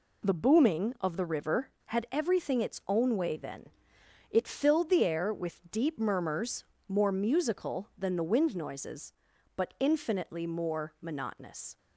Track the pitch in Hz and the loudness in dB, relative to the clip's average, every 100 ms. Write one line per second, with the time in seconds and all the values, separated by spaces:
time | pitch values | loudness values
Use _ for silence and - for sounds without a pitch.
0 | _ _ 190 175 226 330 247 160 214 254 | _ _ -2 2 6 8 6 4 -4 -2
1 | 190 170 170 151 143 190 277 _ - 233 | -4 -2 -2 -2 0 -2 -2 _ -4 -4
2 | - 285 311 359 - 254 214 - - 208 | -2 -4 0 0 2 -2 -2 -6 -2 0
3 | 254 208 175 - 117 95 - _ _ _ | 2 0 -2 -4 -8 -12 -16 _ _ _
4 | - - _ 226 - - 285 311 320 349 | -20 -20 _ 0 0 2 4 4 4 4
5 | 190 160 190 208 175 - - 220 285 - | 4 2 -2 -2 -6 -6 -8 -2 -2 0
6 | 220 190 170 156 240 - _ _ - 190 | 0 0 0 -2 -4 -8 _ _ -4 0
7 | 202 190 208 311 277 196 147 131 208 - | 2 2 0 0 0 -4 -4 -6 -8 -6
8 | 185 175 165 240 320 185 147 139 - 151 | -2 -2 2 2 2 0 -6 -8 -10 -12
9 | - _ _ _ _ - 185 _ 277 311 | -14 _ _ _ _ -6 -6 _ 0 0
10 | - 196 - 165 170 165 165 156 156 _ | 0 -4 -4 -6 -4 -2 -2 -4 -6 _
11 | 170 143 127 - 120 - - - _ | -8 -6 -8 -10 -18 -14 -16 -18 _